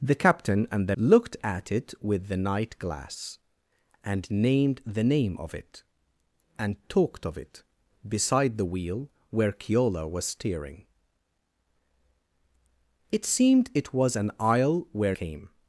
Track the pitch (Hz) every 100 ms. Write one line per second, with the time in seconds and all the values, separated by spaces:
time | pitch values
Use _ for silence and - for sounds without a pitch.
0 | 131 143 185 - - 101 - 104 95 98
1 | 113 233 - - 110 90 - 101 - -
2 | 104 101 95 95 95 101 110 - 92 71
3 | 67 - - - _ _ _ _ _ _
4 | 104 98 90 101 117 135 139 131 113 104
5 | 117 147 110 82 82 82 - - _ _
6 | _ _ _ _ _ - 104 101 _ 196
7 | 180 - 82 78 - - _ _ _ _
8 | 104 107 - 131 139 107 92 92 87 104
9 | 143 _ _ 110 107 - - 113 123 87
10 | 78 87 - - 113 82 71 73 _ _
11 | _ _ _ _ _ _ _ _ _ _
12 | _ _ _ _ _ _ _ _ _ _
13 | _ 214 - - 254 262 247 147 - 127
14 | 131 117 101 - 113 120 135 170 - 104
15 | 101 92 85 76 107 _